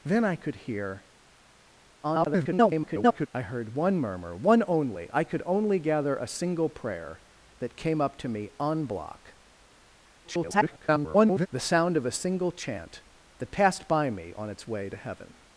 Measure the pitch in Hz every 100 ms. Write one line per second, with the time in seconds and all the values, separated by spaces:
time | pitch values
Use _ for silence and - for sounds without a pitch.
0 | 143 214 214 170 156 - - 104 98 95
1 | - - - - - - - - - -
2 | 151 160 160 165 135 185 220 160 151 196
3 | 233 - 151 127 107 120 107 123 175 185
4 | 117 90 87 87 165 226 202 165 139 98
5 | 85 139 160 165 - 196 214 190 156 151
6 | 143 139 127 - 175 170 156 - 117 87
7 | 78 82 - - - - 120 - 160 156
8 | 139 - 131 107 104 - 147 160 139 95
9 | 73 - - - - - - - - -
10 | - - - 175 165 202 208 - - 151
11 | 147 196 220 190 180 127 - 170 170 160
12 | 123 - 180 185 180 170 - 98 82 -
13 | - - - - 123 - 196 - - 156
14 | 143 98 85 101 107 98 - 107 98 92
15 | 117 92 87 - -